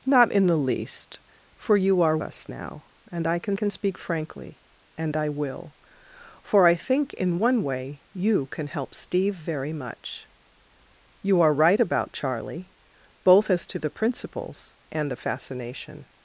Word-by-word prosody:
"Not 255 -3 +7
in 195 -2 +4
the 170 -2 +4
least, 135 -4 -3 0.4
for 210 - +3
you 190 -2 +3
are 155 -1 +4
us - - -8
now, - - -10 0.3
and 165 -1 -2
I 170 +1 +1
can 200 +3 -2
can 205 +1 0
speak 200 -2 -2
frankly 155 - -6 0.3
and 155 -1 -2
I 150 -1 0
will, 145 +1 -5 0.7
for 195 -4 +6
I 170 - +7
think 265 +10 -1
in 180 -2 0
one 235 0 +3
way 135 +1 -5
you 195 -5 +1
can 145 +2 -6
help 145 -3 -6
Steve 195 +3 -1
very 155 -3 -4
much. 140 -5 -8 0.9
You 195 -3 +4
are 155 -2 +5
right 165 +7 +5
about - - +1
Charlie, 145 +8 -5 0.5
both 190 +4 +7
as 175 -4 +2
to - - -5
the 155 - -3
principles 230 +3 -4 0.2
and 150 -3 -2
the 125 - -4
fascination. 125 -1 -7
170 Hz, 160 wpm, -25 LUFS, 145-195 Hz, 0.9 s, Not